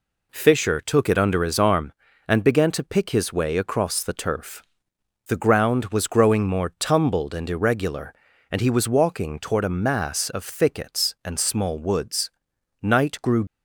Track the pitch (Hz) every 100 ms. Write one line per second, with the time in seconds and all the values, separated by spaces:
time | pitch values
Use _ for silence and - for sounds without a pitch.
0 | _ _ _ - - 151 - 78 - 147
1 | 123 92 101 90 85 82 104 90 73 _
2 | _ _ - 110 104 135 160 165 143 196
3 | - 113 - 87 78 85 98 - 95 -
4 | - - 90 76 - - _ _ _ _
5 | _ _ - 101 110 107 110 123 110 107
6 | - 113 110 107 98 95 87 _ - 160
7 | 151 90 73 85 82 85 107 117 92 73
8 | - _ _ _ _ 101 123 120 113 127
9 | 165 - 82 76 - 110 101 90 117 131
10 | 76 - - 101 - - 156 - 80 -
11 | - - 92 82 - 110 95 78 82 95
12 | - - - _ _ _ _ _ 101 120
13 | 147 - 127 117 104 _